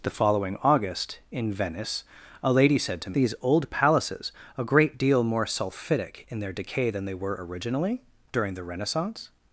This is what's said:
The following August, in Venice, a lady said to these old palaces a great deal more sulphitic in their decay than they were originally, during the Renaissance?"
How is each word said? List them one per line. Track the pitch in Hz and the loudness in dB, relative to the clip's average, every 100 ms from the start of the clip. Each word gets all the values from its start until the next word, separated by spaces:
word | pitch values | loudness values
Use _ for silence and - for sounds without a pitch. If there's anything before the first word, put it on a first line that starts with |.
The | - | -6
following | - 107 104 98 98 | 2 2 2 0 0
August, | 135 147 98 87 - - _ | 2 2 0 -6 -10 -12 _
in | 147 113 | -4 -4
Venice, | 98 92 82 110 - - - - - | -2 -4 -4 -8 -8 -12 -20 -20 -4
a | 131 | 2
lady | 127 143 139 | 6 6 4
said | - 87 | 0 -6
to | - | -2
these | 113 123 110 | 0 0 0
old | 127 160 143 | 2 2 2
palaces | - 143 156 - - - - - - | 2 4 4 0 -8 -10 -14 -14 -8
a | |
great | 117 143 156 - | 2 4 4 2
deal | 135 131 | 4 4
more | 117 113 107 | 4 0 -2
sulphitic | - 95 - - 143 90 - - | -2 -6 -6 -2 -2 -2 -12 -10
in | 113 | -6
their | 98 | -6
decay | 92 95 - 120 | -6 -6 -2 -2
than | 101 98 | -2 -6
they | |
were | 92 98 92 | -4 -4 -4
originally, | 87 90 117 131 185 254 _ _ _ | -6 -6 -4 -2 -2 -4 _ _ _
during | 123 101 | -2 -2
the | 92 | -4
Renaissance?" | 87 87 101 160 190 226 - _ _ | -8 -6 -4 -2 -4 -8 -18 _ _